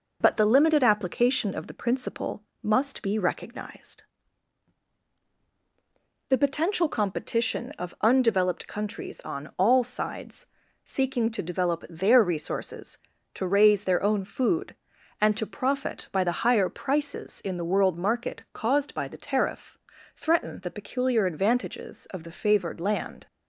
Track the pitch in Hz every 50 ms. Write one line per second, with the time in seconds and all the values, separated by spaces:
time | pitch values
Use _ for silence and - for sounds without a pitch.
0 | _ _ _ _ - - - - 214 214 226 277 302 320 311 294 262 233 208 214
1 | - 175 - - 240 247 254 - - 202 - - 156 - - - - 233 247 269
2 | - - - - - - - - _ _ _ _ - 208 214 247 277 - - -
3 | - 190 208 220 185 156 - - - - - 117 - - - - - - - -
4 | _ _ _ _ _ _ _ _ _ _ _ _ _ _ _ _ _ _ _ _
5 | _ _ _ _ _ _ _ _ _ _ _ _ _ _ _ _ _ _ _ _
6 | _ _ _ _ _ _ 269 226 294 277 - - 311 403 403 - 320 285 - -
7 | 208 196 - - 214 - - - - - - 165 165 - - - 170 170 - _
8 | - 226 262 269 240 226 185 190 180 185 175 - - - - 208 214 202 - -
9 | - - 165 - - 156 147 139 143 - _ - 185 220 254 262 233 - - -
10 | 156 160 180 92 - - - - - _ _ _ _ _ _ _ _ - - -
11 | 262 262 - 247 226 226 220 - 165 165 170 185 180 175 170 165 - - 165 160
12 | 190 202 247 254 208 170 170 147 - - 160 120 - - 120 - - - - -
13 | _ _ _ _ _ _ _ - 190 180 190 202 214 214 208 190 - 190 185 -
14 | - 208 214 202 190 - - - 262 226 170 - - - - _ _ _ _ _
15 | _ _ _ _ 214 214 208 - 220 - - - 254 262 277 277 - - - -
16 | - - - 190 185 180 170 - - 240 254 214 190 180 - - - - 277 302
17 | 285 - - - 135 - - - - 196 185 175 170 170 185 196 196 190 165 170
18 | 175 202 233 233 - 156 - - - _ _ - - 226 269 294 277 - - 160
19 | 139 139 - - - - - 262 196 127 - - - - _ _ _ _ - -
20 | - - _ - - - 330 - - 170 - 180 - 180 - 208 - - - 254
21 | 254 262 247 - 190 185 160 151 190 214 247 247 - - - - - - - -
22 | - - - 170 160 170 - - - 208 214 202 - 160 107 - 165 202 214 170
23 | - - 67 62 - _ _ _ _